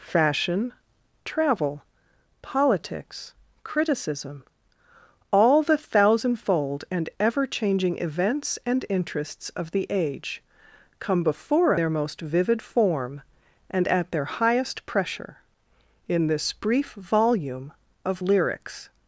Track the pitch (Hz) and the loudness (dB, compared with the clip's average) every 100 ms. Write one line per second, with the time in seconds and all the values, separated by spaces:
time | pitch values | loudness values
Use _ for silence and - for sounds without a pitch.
0 | - 170 156 143 - 180 240 - _ _ | -2 2 2 0 -2 -2 -4 -8 _ _
1 | _ _ - - 311 226 143 147 _ _ | _ _ -6 -2 0 2 0 -4 _ _
2 | _ _ _ _ - 262 285 190 - 160 | _ _ _ _ -4 2 2 2 -2 -10
3 | - - - _ _ _ - 302 320 269 | -12 -16 -18 _ _ _ -6 -2 0 -2
4 | - 143 139 143 _ _ _ _ _ - | -4 -8 -10 -14 _ _ _ _ _ -20
5 | _ _ _ 196 233 302 302 302 - 208 | _ _ _ 6 6 6 4 0 2 4
6 | 202 226 247 233 - 170 139 143 - 185 | 6 4 0 -2 0 0 0 -6 -4 -4
7 | 160 _ 214 277 269 - 208 190 185 170 | -4 _ 0 0 -4 -2 0 2 0 -2
8 | 165 151 190 285 - - - 254 - 190 | -4 0 0 0 -4 -6 -2 -2 0 -2
9 | 185 151 151 - - - 160 196 - 202 | -2 -4 -6 -10 -10 -8 -4 -4 -2 -2
10 | 156 131 - - _ _ - - _ _ | -2 -4 -10 -12 _ _ -20 -20 _ _
11 | - 180 165 143 - 311 349 175 165 156 | 0 2 2 -2 0 2 4 2 2 0
12 | 151 - 156 170 185 226 - - 202 151 | -2 -6 -2 0 2 0 0 2 2 2
13 | 127 143 _ _ _ _ _ 190 180 180 | -4 -10 _ _ _ _ _ -2 2 0
14 | 170 160 139 - 226 240 262 - - 208 | 0 -2 -4 0 0 2 -2 -8 -2 -2
15 | 175 - - - _ _ _ _ _ _ | -2 -8 -14 -18 _ _ _ _ _ _
16 | - 175 156 151 - - 214 247 277 - | -2 0 2 0 -2 -4 0 0 -2 -12
17 | 185 214 226 233 139 127 135 _ _ _ | 0 2 4 2 -2 -8 -12 _ _ _
18 | 190 185 185 202 143 - - - - _ | -6 -4 2 2 2 -2 -10 -16 -18 _